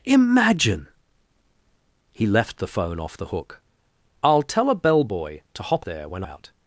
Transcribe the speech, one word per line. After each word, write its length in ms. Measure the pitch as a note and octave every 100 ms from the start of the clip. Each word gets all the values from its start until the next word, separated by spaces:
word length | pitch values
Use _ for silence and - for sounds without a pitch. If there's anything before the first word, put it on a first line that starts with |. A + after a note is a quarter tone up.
Imagine! 800 | - C4+ A#3+ B3 A3+ F3+ - E2 C#2+ _ _ _ _ _ _ _ _ _ _ _ _
He 140 | -
left 320 | A2 G#2+ A2 -
the 100 | F#2
phone 320 | - E2+ E2+
off 180 | D#2+ -
the 100 | -
hook. 340 | F2+ - - _ _ _ _ _ _
I'll 200 | C#3+ D3+
tell 260 | D3 A3 C4+
a 60 |
bellboy 680 | G#3 D#3+ D#3 B2 F#2 D#2 D2+ _
to 100 | -
hop 220 | G2+ E3
there 240 | - D#2+ D2+
when 180 | F2+
out." 280 | F#2 C#2+ - _